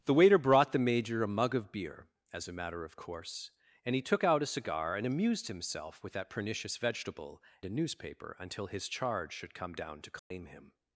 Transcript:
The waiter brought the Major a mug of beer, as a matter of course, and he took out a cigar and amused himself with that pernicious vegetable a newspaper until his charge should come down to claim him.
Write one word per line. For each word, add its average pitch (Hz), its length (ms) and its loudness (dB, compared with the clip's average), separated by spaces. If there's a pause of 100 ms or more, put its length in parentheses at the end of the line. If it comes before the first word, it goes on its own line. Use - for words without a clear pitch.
The 143 100 6
waiter 185 240 10
brought 135 320 8
the 143 80 4
Major 117 420 2
a 110 60 2
mug 113 260 2
of 110 180 -2
beer, 85 360 -8 (260)
as 87 140 -8
a 90 60 -10
matter 85 300 -6
of 80 120 -12
course, - 560 -12 (340)
and 123 80 0
he 131 80 0
took 196 220 2
out 160 180 4
a 143 60 -2
cigar 82 480 -2
and 107 100 -2
amused 185 420 0
himself 85 560 -8
with 98 100 -10
that 95 160 -6
pernicious 104 460 -4
vegetable 95 680 -6 (220)
a 92 40 -6
newspaper 113 680 -6
until 92 300 -8
his 98 220 -6
charge 104 420 -2
should - 240 -12
come 87 200 -8
down 78 260 -8
to - 100 -16
claim 90 360 -12
him. 69 260 -20 (240)